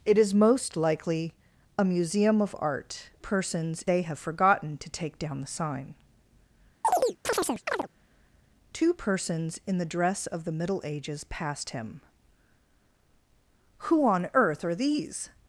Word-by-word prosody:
It 210 0 +6
is 215 -3 +6
most 220 +3 +5
likely 160 0 0 0.4
a 205 - +4
Museum 205 +4 +3
of 200 -1 -1
Art, 485 0 -5
persons 175 -5 -2
they 180 -1 +3
have 150 -5 -7
forgotten 160 -2 +3
to 170 - -14
take 155 -3 -7
down 140 -4 -6
the 135 - -9
sign." 150 0 -6 2.8
Two 335 +1 +4
persons 180 - -2
in 190 -2 -1
the 175 - -2
dress 175 +4 0
of 175 -1 -7
the 170 - -4
Middle 175 +3 -3
Ages 150 0 -7
passed 145 -3 -6
him." - - -10 1.9
Who 315 -4 +5
on 190 -5 +3
earth 190 - +4
are 170 -1 -1
these? 295 - -2
175 Hz, 130 wpm, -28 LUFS, 160-200 Hz, 2.8 s, It